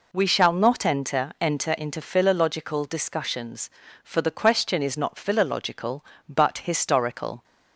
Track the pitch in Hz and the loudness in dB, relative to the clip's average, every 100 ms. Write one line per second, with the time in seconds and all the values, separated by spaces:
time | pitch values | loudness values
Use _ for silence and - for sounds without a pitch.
0 | _ 180 196 - 175 175 220 247 180 139 | _ -2 0 6 4 6 4 4 0 0
1 | 139 135 139 - 165 147 - 156 151 160 | 0 -2 -4 -2 -2 0 -2 -4 -4 -8
2 | - 185 190 185 160 156 - 151 147 160 | -2 2 4 4 2 0 -6 -4 -4 -6
3 | - 160 147 127 117 113 - _ - - | -4 -6 -6 -6 -8 -10 -12 _ -20 -20
4 | - 165 156 - 220 233 - 170 139 151 | -4 -2 -2 2 2 2 -2 -2 -2 -2
5 | 147 - - 214 160 120 - - 117 139 | -6 -4 -2 0 0 -2 -6 -8 -8 -8
6 | - - - 139 151 - - 165 - 139 | -14 -20 -4 2 2 2 -4 -4 2 2
7 | 120 - 113 123 _ _ _ | 2 -4 -10 -10 _ _ _